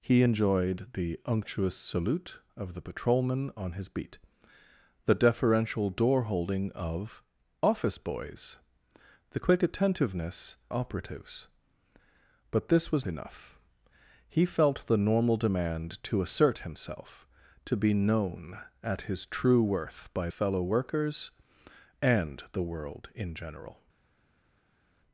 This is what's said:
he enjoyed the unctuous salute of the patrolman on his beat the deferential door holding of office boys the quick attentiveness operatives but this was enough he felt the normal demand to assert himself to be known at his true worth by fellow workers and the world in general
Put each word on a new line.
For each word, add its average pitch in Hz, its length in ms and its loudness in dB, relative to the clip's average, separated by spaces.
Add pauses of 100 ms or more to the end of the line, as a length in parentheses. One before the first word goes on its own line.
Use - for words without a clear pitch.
he 127 200 6
enjoyed 98 720 2
the 85 320 -4
unctuous 107 520 -2
salute 107 600 -4 (160)
of 92 180 -8
the 90 80 -10
patrolman 127 760 -2
on 92 160 -6
his 92 160 -8
beat - 300 -8 (880)
the 107 80 6
deferential 113 760 2
door 123 340 2
holding 98 480 -2
of 87 500 -6 (400)
office 175 360 0
boys - 600 -8 (720)
the - 100 -4
quick 180 200 4
attentiveness 113 920 0 (160)
operatives - 760 -6 (1040)
but - 160 0
this 165 240 2
was 135 160 0
enough - 540 -10 (680)
he 175 200 2
felt 143 400 2
the 113 100 4
normal 113 400 4
demand 85 680 0
to 98 180 0
assert 135 360 2
himself - 680 -12 (380)
to 117 120 0
be 104 160 4
known 98 680 0 (220)
at 107 220 -4
his - 240 -6
true 127 340 4
worth 98 540 -2
by 87 160 -2
fellow 95 380 0
workers 147 680 -2 (680)
and 87 500 2
the 95 120 -2
world 80 520 -8
in 90 200 -6
general 76 480 -12 (1300)